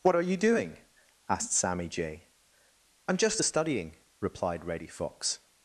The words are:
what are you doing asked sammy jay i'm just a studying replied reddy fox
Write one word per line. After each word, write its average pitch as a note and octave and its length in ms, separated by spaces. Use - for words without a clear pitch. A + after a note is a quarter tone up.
what F3+ 120
are E3+ 120
you F#3 80
doing F3+ 440
asked - 240
sammy F2+ 340
jay D#2+ 420
i'm F#3 100
just A3 220
a D#3 60
studying C3+ 540
replied E2+ 460
reddy E2 220
fox - 520